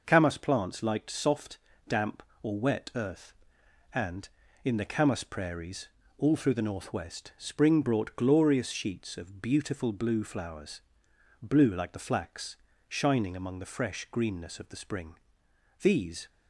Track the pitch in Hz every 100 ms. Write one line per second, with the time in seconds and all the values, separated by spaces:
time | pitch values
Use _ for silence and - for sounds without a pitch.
0 | - 165 151 - - 131 92 - 110 107
1 | - - 147 143 - - _ _ - 110
2 | 107 - - _ 110 104 127 117 - 123
3 | 101 85 - _ _ _ _ _ _ 127
4 | 98 92 - _ _ _ 135 113 104 -
5 | 147 113 - - 90 85 85 98 - _
6 | _ - 143 151 143 117 107 95 - 101
7 | 82 - - _ - - 151 160 127 110
8 | 110 - 123 151 156 135 113 - 107 87
9 | - - 92 98 113 147 143 139 123 98
10 | 117 113 104 104 85 78 73 - _ _
11 | _ _ _ _ 110 143 131 87 87 -
12 | - 117 85 - - - _ _ _ -
13 | 147 135 95 90 92 92 92 - 117 -
14 | - 120 113 92 85 - - - - 101
15 | 80 - _ _ _ _ _ _ - 170
16 | 87 82 - _